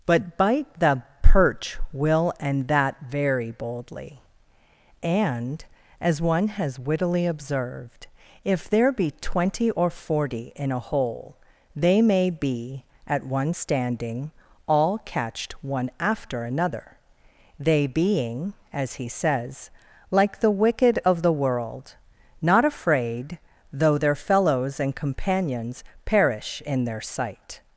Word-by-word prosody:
But 170 0 +3
bite 245 +9 +1
the 145 -6 +4 0.2
Perch 190 -2 +4 0.2
will, 160 +4 +2
and 140 -3 -1
that 140 -3 +3
very 130 -4 0
boldly. 120 +1 -10 0.8
And, 160 - -1 0.4
as 170 -3 +1
one 170 +5 +2
has 170 -11 -4
wittily 175 +6 0
observed, 135 -7 -5 0.4
if 190 -4 -1
there 230 +5 +5
be 185 - -1
twenty 195 +6 0
or 175 -4 +1
forty 145 -8 -3
in 140 -2 -2
a 125 - -3
hole, 130 -3 -3 0.4
they 180 +7 +4
may 190 -5 +4
be, 130 -4 -5 0.2
at 145 -2 -1
one 135 +4 -1
standing, 125 -4 -3 0.4
all 155 +5 +4
catched 115 -1 -5
one 130 -2 -3
after 165 - -2
another; 160 +10 -3 0.6
they 150 -1 +3
being, 160 - -1 0.2
as 135 -4 -4
he 125 -3 -7
says, 135 -1 -2 0.4
like 195 +1 +3
the 220 -2 +5
wicked 230 +4 +4
of 180 -2 +4
the 170 0 +4
world, 130 -3 -3 0.4
not 175 - +6
afraid, 145 - 0 0.3
though 150 +1 +3
their 145 -1 +2
fellows 145 -8 +2
and 135 -1 -1
companions 140 -5 -3 0.2
perish 170 - +2
in 135 -4 -1
their 110 -2 -6
sight. - - -7
150 Hz, 125 wpm, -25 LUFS, 130-180 Hz, 0.8 s, not